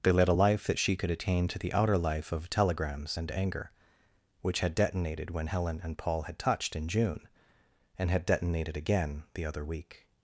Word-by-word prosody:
They 95 - +7
led 90 0 +6
a 90 - +6
life 100 +3 +5
that - - +1
she 95 - +4
could 90 - -3
attain 90 +1 +1
to - - -4
the 90 - -4
outer 105 -1 +5
life 80 -2 -2
of 85 +2 -4
"telegrams 80 -7 0
and 80 -2 -5
anger," 95 +1 -3 0.7
which 90 0 0
had 90 -3 0
detonated 85 -6 0
when 80 -2 -3
Helen 85 -2 -2
and 80 -2 -6
Paul 80 -2 -2
had - - -10
touched - - 0
in 80 0 -4
June, 110 +1 0 0.7
and 95 -2 0
had 90 -2 +1
detonated 80 -3 +1
again 75 -2 0
the 85 - -4
other 75 -1 -5
week. 80 0 -10
85 Hz, 200 wpm, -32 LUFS, 80-95 Hz, 0.7 s, They